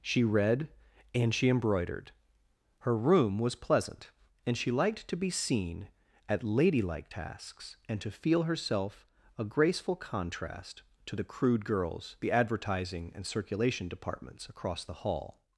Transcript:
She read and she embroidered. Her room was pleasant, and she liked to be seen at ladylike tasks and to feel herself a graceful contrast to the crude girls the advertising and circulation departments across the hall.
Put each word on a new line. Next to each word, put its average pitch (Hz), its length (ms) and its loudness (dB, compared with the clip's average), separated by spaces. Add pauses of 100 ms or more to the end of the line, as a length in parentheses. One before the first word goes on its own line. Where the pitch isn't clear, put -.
She - 220 2
read 110 460 4 (440)
and 117 200 2
she 127 160 4
embroidered. 107 600 0 (680)
Her 120 180 2
room 117 400 4
was 117 180 0
pleasant, - 540 0 (360)
and 120 120 0
she - 140 -2
liked 175 360 0
to 180 100 -2
be 185 120 -2
seen 92 600 -2 (380)
at 104 160 0
ladylike 110 680 2
tasks - 680 -12 (120)
and 107 120 -4
to 104 100 -6
feel 165 320 0
herself 117 640 -4 (320)
a 113 80 -2
graceful 170 520 2
contrast - 840 -8 (240)
to - 80 -8
the 104 80 -4
crude 117 420 2
girls 90 560 -4
the 107 100 0
advertising 95 840 0
and 98 120 -10
circulation 107 640 -2
departments - 600 -10
across - 360 -6
the - 160 -12
hall. - 400 -4 (160)